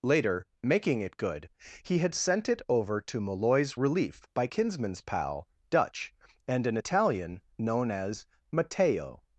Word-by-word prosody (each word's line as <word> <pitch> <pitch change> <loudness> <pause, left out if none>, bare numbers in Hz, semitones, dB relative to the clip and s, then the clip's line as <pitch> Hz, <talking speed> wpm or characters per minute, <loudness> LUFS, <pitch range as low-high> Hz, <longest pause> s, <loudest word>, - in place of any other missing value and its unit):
Later, 125 -10 +3 0.2
making 145 - +3
it 95 -4 -7
good, - - -4 0.4
he 180 -1 +1
had 175 0 +1
sent 190 +5 +2
it 240 -1 +1
over 105 -3 +2
to 115 +2 -5
Molloy's 120 +8 +2
relief 140 +8 +1
by 125 -1 +1
Kinsman's 145 - -2
pal, - - -4 0.2
"Dutch," - - +1 0.3
and 125 -1 0
an 115 -1 +1
Italian 110 - +1 0.2
known 115 +1 0
as 95 +1 -5 0.2
"Matteo." - - +1
125 Hz, 140 wpm, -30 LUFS, 105-165 Hz, 0.4 s, Later